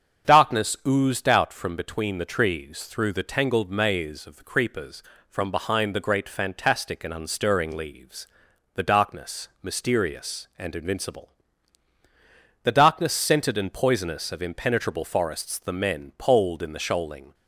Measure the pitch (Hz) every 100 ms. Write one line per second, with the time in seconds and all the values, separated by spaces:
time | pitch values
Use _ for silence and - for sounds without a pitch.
0 | _ _ - 151 - 113 107 - - 135
1 | 135 123 - 113 82 - 92 85 - -
2 | 107 95 - - 107 80 69 80 - -
3 | 107 92 - - 135 117 92 98 107 92
4 | 78 76 - - - - 117 - 71 -
5 | - - _ - 98 90 - 110 107 98
6 | 101 98 - - 95 - 135 127 - 82
7 | 85 80 78 - 107 95 80 78 78 65
8 | 65 - - _ _ _ _ - 92 104
9 | 101 80 69 - - _ 95 - 123 120
10 | 90 60 - - - - 92 87 80 98
11 | - - - _ _ _ _ _ _ _
12 | _ _ _ _ _ _ 120 117 151 -
13 | 165 - - 151 131 104 95 - 131 117
14 | 87 76 - 82 87 82 123 117 - 82
15 | 78 95 82 76 - - - 90 98 78
16 | 71 - - 123 92 82 82 76 - 90
17 | 80 71 67 _